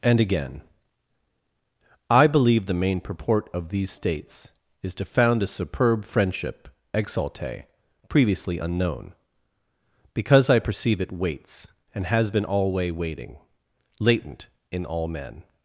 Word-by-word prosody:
And 120 -1 +5
again: 75 - -1 1.5
"I 150 - +9
believe 120 -8 +4
the 95 - -2
main 90 +1 0
purport 105 +2 -2
of 85 -2 -6
these 100 0 -3
States 80 -4 -6 0.3
is 95 -1 -6
to 100 - -6
found 120 +2 +3
a 100 - 0
superb 115 -4 0
friendship, 100 -5 -2 0.3
exalté, - - -4 0.4
previously 100 - +2
unknown, 85 0 -4 1.0
Because 135 0 +5
I 120 -3 +7
perceive 110 -1 -1
it 95 0 -5
waits, 85 -6 -6 0.2
and 95 -3 -5
has 115 -1 +2
been 105 0 0
alway 95 -3 -1
waiting, 80 -7 -7 0.6
latent 115 +1 +1 0.2
in 90 -1 -6
all 80 0 -4
men." 80 -1 -10
95 Hz, 125 wpm, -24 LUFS, 90-115 Hz, 1.5 s, I